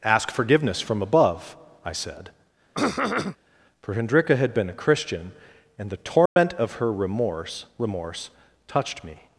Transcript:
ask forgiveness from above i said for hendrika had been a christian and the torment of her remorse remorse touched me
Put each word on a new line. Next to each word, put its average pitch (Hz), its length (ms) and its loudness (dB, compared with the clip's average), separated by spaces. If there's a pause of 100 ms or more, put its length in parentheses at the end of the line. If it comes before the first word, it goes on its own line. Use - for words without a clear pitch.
ask 110 280 2
forgiveness 131 500 2
from 107 200 -2
above 101 540 2 (300)
i 85 60 -6
said 80 400 -12 (1500)
for 101 120 -6
hendrika 131 420 2
had 123 180 0
been 98 160 0
a 87 40 -12
christian 98 580 -2 (460)
and 104 120 -8
the 95 80 -6
torment 175 560 4
of 113 200 -2
her 117 180 0
remorse 98 760 -4 (120)
remorse 92 520 -6 (360)
touched - 380 -4
me 78 160 -16 (180)